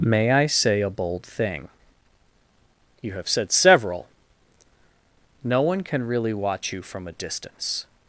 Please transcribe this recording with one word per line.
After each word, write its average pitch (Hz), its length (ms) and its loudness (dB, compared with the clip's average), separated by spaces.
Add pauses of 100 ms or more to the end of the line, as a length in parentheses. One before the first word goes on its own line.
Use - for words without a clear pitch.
"May 113 280 4
I 143 160 4
say 104 340 2
a 101 80 0
bold 90 340 -6
thing?" 87 460 -6 (1300)
"You 107 120 -8
have 92 160 -10
said 107 220 -2
several." 110 580 4 (1300)
"No 123 180 2
one 180 220 0
can 127 240 -4
really 117 240 0
watch 101 400 -4
you 92 100 -8
from 92 240 -12
a 85 60 -10
distance." - 760 -10 (220)